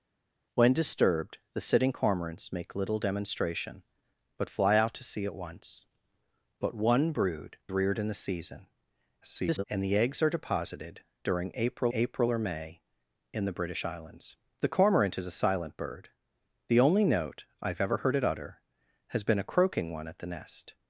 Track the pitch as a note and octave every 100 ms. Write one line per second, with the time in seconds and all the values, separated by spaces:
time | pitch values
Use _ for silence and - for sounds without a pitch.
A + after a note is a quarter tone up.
0 | _ _ _ _ _ - A#2+ C3 - -
1 | A2 E2 D#2+ - _ A2 - A#2 C3 -
2 | A2+ F#2+ E2+ E2+ - F2+ E2+ G2 G2 G#2+
3 | G#2 G2+ G2+ - F2 E2 - - _ _
4 | _ _ _ _ G2 - G2 G#2+ A2+ -
5 | - - G2+ F2+ E2+ E2+ - - - _
6 | _ _ _ _ _ _ F#2+ G#2+ A2 B2
7 | E3 C#3+ G2 D#2+ - - - F#2+ F#2+ G2
8 | G#2+ G#2 - F2 D#2+ E2+ - _ _ _
9 | _ _ - - F#2+ D#3 G3+ G2+ G2 G2+
10 | B2 C3+ D#3 D#3+ - F#2 E2+ D#2+ E2 F2+
11 | _ _ - F2 F2+ - A#2 - A#2+ A#2
12 | A#2 - A#2+ A#2 G#2 D#2+ D#2+ F2+ _ _
13 | _ _ _ A2 G2 F2+ F2 F2 F2+ E2+
14 | D#2+ E2+ - - _ _ - - G3+ F3
15 | G2+ - F2+ - G#2 F#2+ D#2+ - D2 C#2+
16 | - _ _ _ _ _ _ A#2 C3+ G3
17 | G3+ G2 D2+ - - _ G2+ F2+ G2 A#2+
18 | C3 C3+ A#2 D#2+ D2 - _ _ _ _
19 | _ A2+ G#2 G2+ - - F#3 - E2 D#2+
20 | D#2+ - F2+ E2+ C2+ - - _